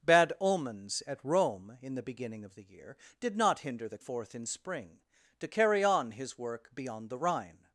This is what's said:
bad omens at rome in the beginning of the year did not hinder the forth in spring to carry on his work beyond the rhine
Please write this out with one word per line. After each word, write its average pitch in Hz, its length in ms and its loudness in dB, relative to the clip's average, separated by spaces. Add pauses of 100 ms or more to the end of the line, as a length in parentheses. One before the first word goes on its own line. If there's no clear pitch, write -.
bad 165 380 8
omens 127 640 -2
at 139 180 -8
rome 127 560 0
in 131 140 -10
the 131 80 -4
beginning 113 420 -10
of 98 120 -16
the 107 80 -18
year 95 340 -20 (220)
did 214 180 -2
not 208 220 4
hinder 117 280 -6
the 107 120 -10
forth 120 340 -8
in 117 120 -10
spring 113 540 -10 (380)
to - 100 -8
carry 214 360 4
on 160 280 4
his 123 260 -10
work 117 360 -8
beyond 113 360 -10
the 127 80 -6
rhine 123 400 -2 (160)